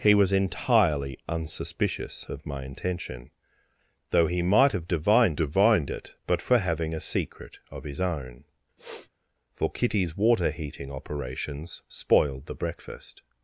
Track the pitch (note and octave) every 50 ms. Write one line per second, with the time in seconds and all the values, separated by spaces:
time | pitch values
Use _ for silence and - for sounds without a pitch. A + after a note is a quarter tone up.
0 | - G#2+ G#2 G2+ G2 F#2 G2 F#2+ G2 F#2 - - - - B2 A2+ G2 D#2+ D2 C#2+
1 | C#2 C#2 C2 - _ - D#2+ E2 D#2+ D#2 - - D2+ - - - G#2 G2 - -
2 | A1+ - - - - - C#2+ C#2 - D2+ C#2+ C#2 C2+ C2+ C2+ - - F#2 F2+ E2+
3 | - - C#2 B1 B1 - _ _ _ _ _ _ _ _ _ _ _ _ _ _
4 | _ _ - F2 E2 D#2+ F2 F2+ F2 F2+ G2 A2+ C3+ C#3 - F2+ E2 - F2+ D#2
5 | D#2+ G2+ G#2+ B2 A#2 F2+ D2+ C#2+ D#2 C#2+ D#2 F#2+ G2+ A2+ A2 F2 C#2+ C2 C2 A1+
6 | - - - _ _ - F2 F2 - - B2+ A2+ F#2 F#2 E2 D#2 D#2+ D#2+ D#2+ D#2
7 | - - - G2+ E2+ - - - B1+ A#1+ - - _ _ C#2+ C#2+ C#2 C#2+ C#2 D#2+
8 | F#2 F2+ E2 D2 C2 B1 A#1+ C2 - _ _ _ _ _ _ _ - - - -
9 | - _ _ _ _ _ _ _ _ _ _ - F2 D#2+ _ - B2 A2+ - G#2
10 | F2+ E2 D#2+ G2 G2+ A#2 A#2+ F#2+ F2 D#2 D2 E2 D#2+ C#2+ - - C#2+ C2+ C#2 C#2
11 | - - D2+ C#2+ C2 B1+ C2 - - - C#2+ C#2+ D#2+ D#2+ - - _ _ - -
12 | - _ A2+ F#2+ D#2 C#2+ C2+ C2+ C#2 - C#2+ - F2 E2 D#2+ - - - A1+ B1
13 | - - - - _ _ _ _